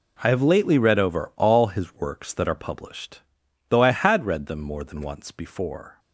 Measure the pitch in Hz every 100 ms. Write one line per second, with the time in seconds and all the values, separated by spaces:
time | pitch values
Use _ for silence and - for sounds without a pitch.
0 | _ _ 117 127 139 190 180 147 113 101
1 | 95 82 80 - 104 117 113 101 87 -
2 | 71 69 - - 82 78 - 78 - -
3 | - - _ _ _ _ _ 120 127 -
4 | 190 220 104 80 71 76 73 73 73 76
5 | 73 71 - - 80 - 87 65 - _
6 | _